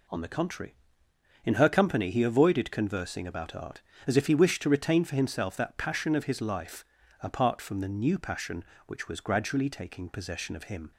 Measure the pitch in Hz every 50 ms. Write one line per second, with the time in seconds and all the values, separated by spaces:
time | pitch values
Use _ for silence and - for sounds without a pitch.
0 | _ _ - 85 82 - - - 170 180 - - 95 95 _ _ _ _ _ _
1 | _ _ _ _ _ _ _ _ - - 107 127 147 156 - 190 196 175 - 123
2 | 98 90 101 120 117 120 113 127 151 180 175 131 110 - - 117 107 98 104 95
3 | 90 - - - 90 90 - 87 80 - - 90 82 76 - - _ _ _ -
4 | - - 123 139 - - 156 143 185 - - - - 151 147 143 - - 165 170
5 | 170 - 147 135 135 123 - - 104 95 - - 117 - - - - 160 156 -
6 | - 160 156 147 - - 127 - 113 107 101 87 80 - - - - _ _ _
7 | _ _ - _ - 92 - - 127 120 - - - - 104 98 95 95 101 104
8 | 110 147 196 87 - - 87 - - - 87 87 - - - - _ - - -
9 | - - 85 - _ - 98 107 104 - - 135 135 139 - - 90 87 - -
10 | 90 87 - 104 92 - 85 - - - 87 80 - - 104 82 80 78 _